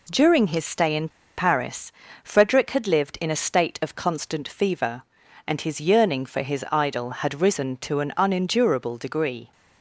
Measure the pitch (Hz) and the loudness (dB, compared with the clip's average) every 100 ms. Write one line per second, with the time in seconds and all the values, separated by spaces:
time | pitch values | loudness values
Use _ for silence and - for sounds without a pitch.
0 | - 170 320 330 196 165 - - 165 151 | -6 2 4 6 4 0 -4 -2 0 0
1 | 156 _ _ - 180 139 127 - - _ | -4 _ _ -2 2 2 -2 -10 -16 _
2 | - - - - 208 262 254 269 214 156 | -20 -20 2 4 6 4 2 -2 2 0
3 | 143 - 160 156 - 180 170 - 156 - | 0 -4 -4 -4 0 0 0 -2 -8 -2
4 | 180 160 - 156 139 - 202 175 117 120 | -2 -2 -6 -6 -6 -2 -2 0 -4 -6
5 | _ _ _ - - 151 165 147 156 220 | _ _ _ -16 -6 -4 -4 -4 2 4
6 | 214 131 131 135 135 143 - 151 143 120 | 4 0 -4 -6 -4 -6 -2 -2 0 -4
7 | 123 123 143 143 190 190 131 131 - 143 | -6 -4 -4 0 0 0 -4 -6 -4 -4
8 | 143 - 196 180 185 233 233 131 120 120 | -2 0 0 2 0 2 2 2 -2 -8
9 | 131 156 151 120 113 _ _ _ | -6 -2 -4 -4 -14 _ _ _